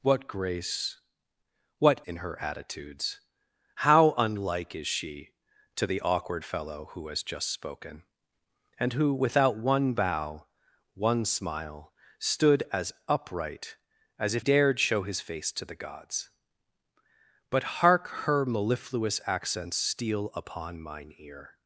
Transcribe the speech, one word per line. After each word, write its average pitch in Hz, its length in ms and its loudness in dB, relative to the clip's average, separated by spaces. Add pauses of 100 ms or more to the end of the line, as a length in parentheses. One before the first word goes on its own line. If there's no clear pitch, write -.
What 131 240 2
grace, 90 680 -4 (800)
what 147 300 6
in 85 80 -6
her 85 240 -8
attitudes? 73 800 -8 (560)
How 156 420 6
unlike 98 560 -2
is 78 140 -6
she 73 460 -8 (420)
to 107 100 0
the 95 140 -2
awkward 87 440 0
fellow 76 500 -6
who 78 180 -10
has 76 120 -6
just - 280 -6
spoken, 76 540 -10 (760)
and 120 140 0
who, 143 200 2
without 131 440 4
one 135 340 2
bow, 78 540 -2 (480)
one 113 320 2
smile, 78 680 -6 (260)
stood 147 540 4
as 90 220 -2 (160)
upright 85 680 -4 (420)
as 104 180 0
if 117 100 -2
dared 139 400 4
show 107 220 2
his 95 180 -4
face 80 340 -6
to - 120 -8
the 87 100 -12
gods. - 540 -10 (1200)
But - 300 -2
hark 175 300 6
her 143 360 0
mellifluous 113 800 0
accents 90 520 -2
steal 107 580 -2
upon 85 440 -8
mine 76 380 -12
ear. 71 380 -16 (100)